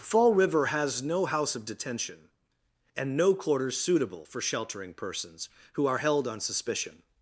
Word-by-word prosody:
Fall 230 +1 +6
River 180 -8 +4
has 145 -4 0
no 175 +6 +1
house 150 -4 0
of 120 - -8
detention 115 +2 -6 0.7
and 135 0 -2
no 180 +6 +6
quarters 130 -8 0
suitable 170 +5 +1
for - - -9
sheltering 100 -5 -3
persons 85 +1 -7 0.2
who 145 - +1
are 130 -2 +1
held 145 -3 +2
on 110 -3 -6
suspicion. - - -2
140 Hz, 160 wpm, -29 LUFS, 120-160 Hz, 0.7 s, Fall